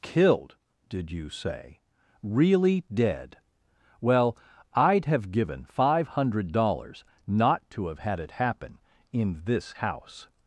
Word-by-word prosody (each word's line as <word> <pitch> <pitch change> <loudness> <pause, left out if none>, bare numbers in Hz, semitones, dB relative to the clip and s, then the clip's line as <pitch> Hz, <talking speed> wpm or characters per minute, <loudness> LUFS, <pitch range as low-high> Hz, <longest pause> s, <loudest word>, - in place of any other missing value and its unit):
Killed, - - +3 0.3
did 90 -4 -8
you 80 -3 -8
say? - - -9 0.4
Really 185 - +4
dead? 115 -2 -1 0.6
Well, 120 -1 +4 0.4
I'd 195 -3 +5
have 115 - 0
given 70 - -2
five 145 - +2
hundred 110 - -1
dollars 105 -4 -1 0.2
not 105 +4 +2
to 95 -5 -6
have 80 -2 -9
had 100 -4 -4
it 80 -1 -10
happen 125 -4 -4 0.3
in 100 -9 -2
this 120 -1 -2
house." - - -7
115 Hz, 125 wpm, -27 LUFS, 95-135 Hz, 0.6 s, I'd